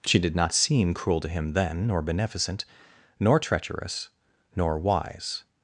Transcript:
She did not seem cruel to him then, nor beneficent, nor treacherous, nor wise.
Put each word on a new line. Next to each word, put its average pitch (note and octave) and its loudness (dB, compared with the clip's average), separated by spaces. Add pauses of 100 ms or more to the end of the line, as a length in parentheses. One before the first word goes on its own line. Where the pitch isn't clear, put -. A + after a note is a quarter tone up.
She - 2
did E2+ 2
not E2+ 2
seem G2 2
cruel E2+ 0
to D#2 -6
him D#2+ -4
then, F2 0
nor F#2 0
beneficent, F2 -2 (540)
nor A#2 6
treacherous, - -4 (460)
nor D#2+ 2
wise. - -2 (200)